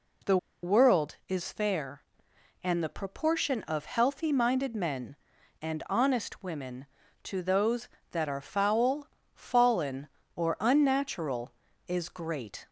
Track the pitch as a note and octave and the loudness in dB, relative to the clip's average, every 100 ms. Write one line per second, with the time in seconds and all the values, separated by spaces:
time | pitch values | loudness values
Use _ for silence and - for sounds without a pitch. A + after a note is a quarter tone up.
0 | _ _ - F#3+ _ _ F3 G#3 C4 F3+ | _ _ 0 0 _ _ 0 4 6 4
1 | D3 - _ F#3 - - G#3 F3+ C3+ C#3+ | 2 -8 _ -6 -4 -4 -2 -2 -4 -12
2 | _ _ _ _ _ _ F#3 F3 D#3+ - | _ _ _ _ _ _ -2 0 -2 -4
3 | G3 - D#4 D#4+ - A#3+ - D#3 - - | -8 -2 0 0 0 -2 -2 -4 -2 2
4 | B3 - D#4 C#4 A#3+ B3+ C4+ A3 E3+ C3 | 2 2 0 2 2 0 -2 -2 -2 -2
5 | A#2+ C#3+ _ _ _ _ D#3+ D#3 - G3+ | -6 -12 _ _ _ _ -6 -6 -2 0
6 | C#4 B3+ - - F#3 D3+ C3 B2 C#3 _ | 2 0 -4 -10 -8 -6 -6 -10 -14 _
7 | _ _ - F#3+ F3 F#3+ G#3+ A#3+ - _ | _ _ -6 -4 0 2 2 -2 -6 _
8 | _ E3+ D3+ C#3 - G3+ G3+ A3 B3 D4 | _ -4 -2 -4 -4 0 2 2 2 0
9 | C#4 _ _ _ - B3 B3 G#3+ C#3+ C3 | -8 _ _ _ 0 4 4 4 -2 -4
10 | D3 _ _ - E3 - A3 D4 C#4 C4+ | -10 _ _ -2 -2 0 2 4 4 2
11 | C#4 - D3+ A#2+ B2 _ _ _ - F3+ | -2 -4 -2 -2 -6 _ _ _ -4 -4
12 | E3+ - E3 D3+ A2 - - | -4 -8 -6 -4 -6 -12 -16